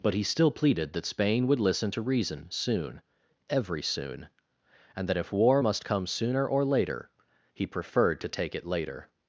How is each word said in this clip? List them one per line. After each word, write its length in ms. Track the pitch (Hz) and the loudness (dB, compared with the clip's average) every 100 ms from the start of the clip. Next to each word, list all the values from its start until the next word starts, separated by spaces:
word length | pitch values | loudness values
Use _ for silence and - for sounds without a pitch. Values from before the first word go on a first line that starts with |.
But 120 | 214 | 0
he 100 | 107 | 0
still 280 | 98 - 165 | -2 2 2
pleaded 420 | - 151 90 78 | 4 2 2 0
that 120 | 85 | -4
Spain 420 | - - 104 113 127 | -6 0 2 2 2
would 120 | 139 | 2
listen 320 | 98 92 104 | 2 2 -2
to 100 | 117 | -2
reason 460 | 113 131 98 73 82 | -2 0 -2 -6 -10
soon, 500 | - - 107 71 60 _ _ _ _ - | -6 -2 -2 -2 -10 _ _ _ _ -4
every 320 | 139 95 80 | -2 -2 -4
soon, 460 | - - 69 65 80 _ _ _ _ _ _ - | -4 -6 -6 -10 -14 _ _ _ _ _ _ -6
and 120 | 92 | 0
that 100 | 90 | 0
if 140 | 82 | 0
war 300 | 98 117 139 | 4 6 6
must 260 | 117 98 | 4 0
come 220 | - 101 92 | 0 -2 0
sooner 400 | - 113 131 139 | -2 -2 0 0
or 180 | 139 | 0
later 440 | 139 135 92 64 - _ _ _ _ | 2 2 0 -4 -10 _ _ _ _
he 120 | - | -6
preferred 540 | 92 92 - 123 101 78 | -4 -4 0 2 4 2
to 80 | 87 | -6
take 240 | - 82 | -4 -4
it 120 | 80 | -6
later. 440 | 85 87 73 67 - _ | -4 -4 -4 -8 -16 _